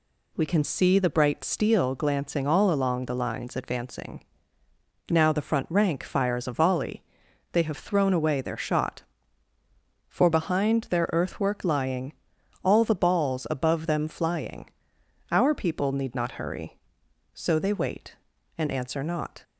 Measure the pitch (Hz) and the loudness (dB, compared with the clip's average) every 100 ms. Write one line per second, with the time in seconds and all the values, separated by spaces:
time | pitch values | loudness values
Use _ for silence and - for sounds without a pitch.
0 | _ _ _ - 156 156 147 - 185 190 | _ _ _ -4 0 2 0 2 4 4
1 | 180 160 147 147 - - 214 214 131 135 | 4 2 2 0 -8 -2 2 2 2 0
2 | 147 143 143 151 139 170 208 147 131 127 | 0 0 -2 -2 0 2 2 2 0 -2
3 | 123 123 120 113 120 120 - 123 123 - | -2 -2 -2 -4 -6 -8 -6 -6 -6 -10
4 | - 135 - _ _ _ _ _ _ _ | -12 -14 -16 _ _ _ _ _ _ _
5 | - 170 156 147 - 143 - 185 208 143 | 0 2 4 2 0 -2 0 0 0 -2
6 | - 143 127 123 123 120 170 175 117 - | -4 -2 0 -2 -4 0 2 2 -4 -8
7 | _ _ _ _ _ 175 160 143 - 202 | _ _ _ _ _ -2 -2 -6 -2 2
8 | 196 180 156 139 123 101 - 165 - - | 2 2 2 0 -2 -8 -2 0 0 -6
9 | _ _ _ _ _ _ _ _ _ _ | _ _ _ _ _ _ _ _ _ _
10 | _ - 175 160 156 185 208 226 - 175 | _ 2 2 2 0 0 2 0 0 -2
11 | 170 165 180 - 196 202 180 143 131 127 | 0 0 -2 -2 -4 -2 -2 0 -2 -4
12 | 131 _ _ _ _ _ 185 214 226 196 | -6 _ _ _ _ _ 2 4 4 2
13 | 175 180 143 131 - 135 160 165 160 151 | 2 2 0 -2 -4 0 2 0 0 0
14 | 156 - 165 175 120 57 - _ _ _ | -2 -2 -2 -2 -6 -10 -16 _ _ _
15 | _ _ _ 180 262 294 180 - 139 139 | _ _ _ 2 2 2 -2 0 -2 0
16 | 135 127 120 - 73 71 82 _ _ _ | -2 -2 -4 -4 -6 -6 -8 _ _ _
17 | _ _ _ - - 160 190 196 135 - | _ _ _ -6 0 0 0 -2 -4 -4
18 | - - _ _ _ - 147 131 127 143 | -14 -20 _ _ _ -4 -2 -2 -4 -4
19 | 151 139 - - - | -4 -4 -6 -10 -20